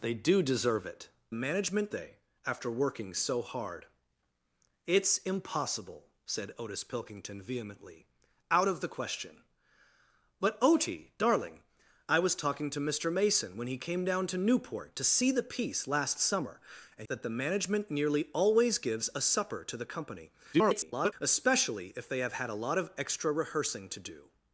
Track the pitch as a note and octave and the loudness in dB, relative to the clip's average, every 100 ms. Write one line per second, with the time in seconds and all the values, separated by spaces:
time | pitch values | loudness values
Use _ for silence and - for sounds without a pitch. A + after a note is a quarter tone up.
0 | A#2 A#2 D3+ G3 C#3 B2 A#2+ A2 F2 - | -2 0 4 6 6 4 4 2 -2 -12
1 | - _ _ A2+ C3 F3+ F3+ G3+ G#3 G2 | -18 _ _ -6 -2 0 0 0 -2 -4
2 | D#2+ - _ _ - B2 B2 A#2 C#3 - | -8 -16 _ _ -6 -4 -4 0 0 0
3 | G2 F2 - B2 - B2+ G2+ E2+ - _ | -6 -4 0 -2 -2 -6 -6 -8 -14 _
4 | _ _ _ _ _ _ _ _ - F#3+ | _ _ _ _ _ _ _ _ 4 4
5 | F#3+ - F#3 F#3+ - D#3 C3 - F#2 D#2 | 4 0 0 -4 -2 -2 -2 -4 -8 -14
6 | _ _ - - G2+ - A2+ G2 - A#2+ | _ _ -8 -6 -6 -8 -8 -8 -6 -6
7 | G#2+ G#2 - G2+ F#2 B2+ G#2 G2 F#2+ E2 | -6 -12 -10 -10 -6 -6 -6 -12 -18 -20
8 | _ _ _ _ _ E3+ G3 E3 - - | _ _ _ _ _ 4 4 0 -4 -4
9 | A#2 - F2+ D#2+ _ _ _ _ _ _ | -6 -6 -10 -16 _ _ _ _ _ _
10 | _ _ _ _ F#3+ A3+ C4+ E4 - E2+ | _ _ _ _ -2 4 6 6 2 -4
11 | - _ A3+ F#3 F2+ D#2+ _ _ _ _ | -12 _ 2 2 0 -12 _ _ _ _
12 | - D#3+ F3+ - D3 C#3 D3 D3 D3 C#3 | 0 2 2 0 -2 -2 -4 -2 -2 -2
13 | E3 F3+ G#3 - F#2+ G2 A#2+ C3 - F3 | -2 2 2 2 -2 -6 -6 -6 -4 -2
14 | F3+ F#3 F3+ F3+ G3+ B3+ - G#2+ D2+ - | 0 0 -2 0 2 2 0 -8 -8 -2
15 | C3 - B3+ B3+ A#3+ - G3 - - D3 | 0 2 2 2 -2 -4 -4 -4 -2 0
16 | C3+ - - G3 A#2+ - - - - - | 0 -2 0 0 -2 -8 -18 -20 -20 -16
17 | G#2+ A#2+ A#2+ A#2 C#3 G3+ F3+ G#3 G#3 D3 | -6 -4 -2 -2 0 -2 0 -2 0 0
18 | D3 D3 - D#3 G3+ A3 A#3+ - B2 A2 | 2 2 0 4 6 6 6 2 0 0
19 | - C#3 - - G3+ G#2 E2 A#2 A#2 E3+ | -2 0 2 2 0 -6 -6 -8 -6 -8
20 | D3+ F#2 D#2+ _ - D#3+ G#3 - - A#2+ | -8 -12 -14 _ 2 6 6 4 -2 0
21 | F3 - C#3+ - B3+ B3+ - G#2 F#2 B2 | 0 0 0 2 4 4 2 -2 -6 -12
22 | - C3 B2 - B2 G#2+ A#2 F3 E3+ - | -6 -4 -2 -4 -4 -2 0 -2 -2 -6
23 | C#3 - D#3+ D3+ D3+ D#3 C#3 A2 F#2+ G2+ | -6 -2 0 0 -2 -2 -2 -4 -8 -10
24 | F2 D#2 C#2 _ _ | -10 -14 -18 _ _